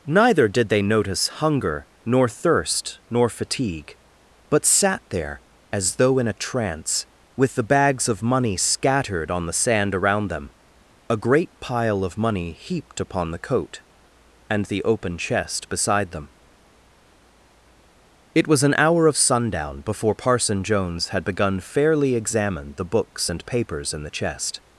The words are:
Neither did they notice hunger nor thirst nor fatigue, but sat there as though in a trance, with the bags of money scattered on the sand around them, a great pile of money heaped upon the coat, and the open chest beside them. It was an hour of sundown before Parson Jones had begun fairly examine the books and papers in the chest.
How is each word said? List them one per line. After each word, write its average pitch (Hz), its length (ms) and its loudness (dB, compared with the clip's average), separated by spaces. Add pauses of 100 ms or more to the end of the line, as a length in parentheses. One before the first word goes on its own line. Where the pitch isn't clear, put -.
Neither 175 420 6
did 104 220 2
they 107 120 4
notice 101 460 0
hunger 117 600 -2 (160)
nor 127 240 2
thirst - 720 -2 (100)
nor 120 200 2
fatigue, 95 680 -6 (520)
but 151 160 2
sat - 440 2
there 73 340 -6 (280)
as 98 260 -2
though 131 200 4
in 123 100 2
a 104 60 -2
trance, 95 720 -4 (300)
with 131 200 0
the 123 80 -2
bags 139 460 2
of 107 140 -2
money 120 340 0
scattered 104 760 -2
on 87 140 -2
the 82 80 -6
sand 104 400 0
around 101 340 0
them, 73 240 -8 (580)
a 117 80 0
great 139 420 0
pile 113 440 -2
of 92 140 -6
money 101 360 -2
heaped - 460 -10
upon 90 320 -4
the - 80 -8
coat, - 440 -4 (680)
and 104 160 0
the 98 180 -4
open 98 340 0
chest - 520 -4
beside 101 420 0
them. 76 200 -12 (2000)
It 160 140 2
was 143 160 4
an 143 120 4
hour 160 320 4
of 147 100 4
sundown 87 640 0
before 107 340 0
Parson 113 480 0
Jones 92 460 -2
had 92 140 -2
begun 95 360 0
fairly 143 560 2
examine 101 600 -2
the 95 100 -6
books - 440 -2
and 82 180 -6
papers 87 460 -4
in 76 120 -8
the 76 80 -10
chest. - 500 -8 (160)